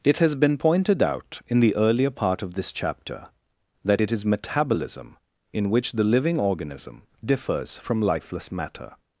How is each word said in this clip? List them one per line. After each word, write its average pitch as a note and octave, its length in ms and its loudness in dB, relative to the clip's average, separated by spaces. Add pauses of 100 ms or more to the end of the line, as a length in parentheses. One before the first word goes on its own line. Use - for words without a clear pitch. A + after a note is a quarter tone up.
It C#3+ 140 4
has D#3+ 160 4
been C#3+ 240 4
pointed E3 480 2
out C#2 460 -4
in A#2+ 100 4
the A#2 160 6
earlier A#2 340 2
part F#2+ 320 -2
of F2+ 120 -6
this F#2 180 -4
chapter - 560 -8 (560)
that G2+ 180 2
it G#2+ 140 0
is G#2+ 140 -2
metabolism G2 880 -2 (380)
in G2+ 160 0
which A#2+ 220 0
the A2 120 0
living C3+ 340 2
organism D#2 640 -6 (220)
differs F2+ 540 -2
from A2 240 -6
lifeless F2 500 -4
matter. D#2+ 400 -10 (280)